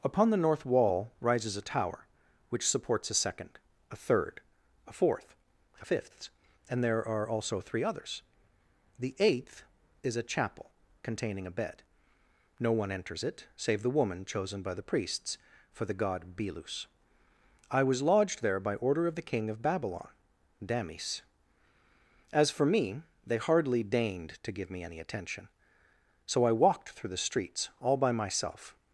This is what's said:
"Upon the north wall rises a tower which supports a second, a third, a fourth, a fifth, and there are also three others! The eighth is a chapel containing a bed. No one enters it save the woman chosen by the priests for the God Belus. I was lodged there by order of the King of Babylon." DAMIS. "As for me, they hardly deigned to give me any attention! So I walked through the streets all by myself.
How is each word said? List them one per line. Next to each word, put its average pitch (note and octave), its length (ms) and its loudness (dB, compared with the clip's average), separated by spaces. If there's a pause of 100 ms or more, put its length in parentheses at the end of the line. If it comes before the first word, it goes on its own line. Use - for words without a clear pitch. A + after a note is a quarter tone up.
"Upon A3 280 4
the G3 120 4
north D#3+ 220 2
wall A#2 540 4
rises A2+ 360 0
a G2+ 60 -6
tower - 460 -4 (420)
which - 180 0
supports - 440 0
a G#2 40 -4
second, - 440 -4 (320)
a - 40 -10
third, - 460 0 (460)
a - 60 -18
fourth, - 420 0 (440)
a - 60 -16
fifth, - 460 -6 (400)
and B2 120 0
there A2+ 240 2
are G#2+ 220 -2
also A2 320 -2
three A2+ 240 -2
others! - 380 -6 (760)
The B2+ 200 -4
eighth F3 460 2 (380)
is A#2+ 140 -2
a A#2+ 60 0
chapel - 500 -4 (300)
containing G#2 440 -4
a F2 40 -8
bed. F#2 320 -6 (760)
No A#2 140 2
one G#2 180 0
enters F2+ 320 -6
it - 260 -6 (100)
save G#2+ 240 0
the B2 100 0
woman G2+ 320 0
chosen G2 380 -6
by F2+ 120 -4
the F#2+ 80 -8
priests - 540 -4 (340)
for - 140 -6
the G2+ 100 -4
God F#2 400 -2
Belus. F2 520 -6 (840)
I C3+ 140 4
was C3 180 2
lodged G3 380 4
there G2 200 2
by G2+ 160 -2
order D3+ 300 2
of E3 100 -2
the E3+ 120 -10
King A2 220 -2
of A2 120 -8
Babylon." B2+ 460 -2 (560)
DAMIS. F#2 560 -4 (1120)
"As D3+ 180 4
for - 140 0
me, C#3 380 2 (240)
they A#2 120 0
hardly C#3 460 2
deigned G2+ 600 -2
to A#2 80 -6
give F#2+ 180 -6
me F#2 120 -8
any E2 160 -10
attention! G2+ 520 -10 (760)
So A#2+ 200 4
I A2+ 60 6
walked C#3+ 360 4
through - 220 -10
the F2+ 80 -4
streets - 500 -4 (140)
all C3 160 2
by C3 140 2
myself. - 680 -6 (160)